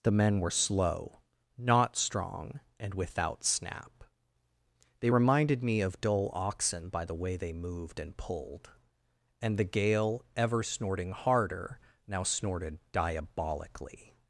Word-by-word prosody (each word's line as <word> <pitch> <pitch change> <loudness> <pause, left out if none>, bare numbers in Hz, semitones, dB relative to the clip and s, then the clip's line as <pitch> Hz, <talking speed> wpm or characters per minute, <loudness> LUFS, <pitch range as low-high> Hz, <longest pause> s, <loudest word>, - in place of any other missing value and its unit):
The 115 - +5
men 105 -1 +5
were 85 -2 -1
slow, 95 -4 +1 0.4
not 120 0 +5
strong, 145 +1 -2 0.2
and 105 -3 -7
without 95 -3 -3
snap. - - -1 1.0
They 120 - +2
reminded 130 +3 +5
me 110 -3 +2
of 95 -1 -2
dull 100 -2 +1
oxen 90 -2 -1
by 85 -4 -4
the 80 - -7
way 90 +2 -4
they 85 -2 -6
moved 85 0 -9
and - - -9
pulled. - - -9 0.7
And 110 -3 0
the 110 - +3
gale, 110 +4 +1
ever 115 0 +2
snorting 95 -5 -3
harder, 110 +1 +1 0.3
now 95 -3 -3
snorted 90 -6 -1
diabolically. 80 -2 -5
100 Hz, 130 wpm, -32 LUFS, 90-115 Hz, 1.0 s, The